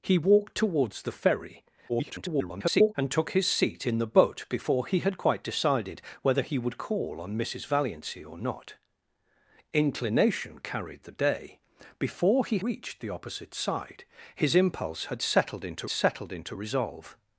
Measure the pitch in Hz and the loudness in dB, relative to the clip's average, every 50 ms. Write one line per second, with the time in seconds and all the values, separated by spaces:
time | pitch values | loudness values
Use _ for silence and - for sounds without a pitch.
0 | - - 185 170 143 185 208 208 208 - _ - 220 202 170 151 131 107 - - | 4 4 2 4 8 6 6 6 6 0 _ 0 0 2 4 2 2 2 0 -6
1 | - 117 - - - 185 147 87 73 85 - - _ _ _ _ - - 120 117 | -6 -6 -8 2 2 2 2 2 -4 -12 -16 -18 _ _ _ _ -6 -2 0 0
2 | - - - - - 175 160 143 101 87 87 95 - 170 - 185 - 214 - - | 0 -2 -8 -8 -6 -2 0 0 -2 -2 -6 -2 -2 2 4 6 4 4 4 -2
3 | 135 131 - 160 156 - - 190 190 - - - 160 123 - - - 127 113 113 | -2 0 2 0 0 2 0 0 0 2 2 2 0 0 0 -2 -2 0 0 0
4 | 113 110 - 196 139 90 - - - _ - 113 - - 139 127 - - - 170 | -2 6 6 6 6 6 2 -10 -8 _ -6 -4 0 0 0 0 0 0 0 0
5 | 127 190 190 - - 151 117 98 - 113 - - - - 139 123 101 92 85 - | 0 0 -4 2 2 2 2 2 -2 -6 -4 0 2 2 2 2 0 -4 -8 -10
6 | - - - - _ 139 127 135 - - 151 127 117 123 - - - - 214 190 | -14 -18 -20 -2 _ 2 2 2 0 0 -2 -2 -2 -2 -4 -4 -6 -4 -2 -2
7 | - 78 78 80 87 95 104 113 117 - - 95 - - 143 143 147 117 82 78 | -2 -4 -6 -8 -6 -4 -2 -2 -2 -4 -6 -8 -4 0 0 0 0 0 -4 -6
8 | 76 - - 92 78 80 82 85 107 127 101 - - - - _ _ _ _ _ | -10 -12 -12 -10 -12 -12 -10 -6 -4 -4 -4 -6 -12 -20 -20 _ _ _ _ _
9 | _ _ _ _ _ _ _ _ _ _ _ - _ _ - 151 151 147 131 - | _ _ _ _ _ _ _ _ _ _ _ -20 _ _ 2 2 2 2 0 -2
10 | 123 110 110 139 196 240 - - - - 76 71 - - - 117 92 80 73 - | -2 0 4 4 4 4 2 -2 -8 -12 -12 -12 -10 -6 -6 -6 -6 -6 -10 -14
11 | _ - - - 139 143 113 - 71 - - _ _ _ _ _ - - - _ | _ -18 -6 0 0 0 0 -2 -8 -16 -18 _ _ _ _ _ -20 -20 -6 _
12 | 151 - - - 170 185 233 269 240 - 233 180 185 247 220 - - - - _ | -4 -4 -2 2 2 4 4 4 2 0 -2 -2 0 -2 -4 -6 -8 -14 -12 _
13 | - 104 90 85 - - - - - - - - - 208 170 117 76 - - - | -8 -8 -8 -6 -8 -10 -10 -10 -10 -10 -6 -4 -2 -2 -2 -4 -6 -8 -16 -20
14 | - _ - - - - - - - 139 131 180 190 185 - - 98 80 82 - | -20 _ -20 -20 -20 -20 -2 0 0 4 6 6 4 4 0 -2 -6 -6 -4 -8
15 | - - 127 - - - - 196 139 - - 95 85 90 82 - - - - - | -6 -8 -4 -4 -2 2 2 2 2 2 -6 -8 -8 -8 -8 -8 -6 -6 -2 2
16 | - 185 - - 104 87 95 85 82 - 113 98 104 107 120 135 117 80 73 80 | 2 0 0 0 -10 -8 -8 -10 -8 -8 -8 -8 -6 -2 0 -2 -2 -2 -6 -12
17 | - - - _ _ _ _ | -16 -16 -20 _ _ _ _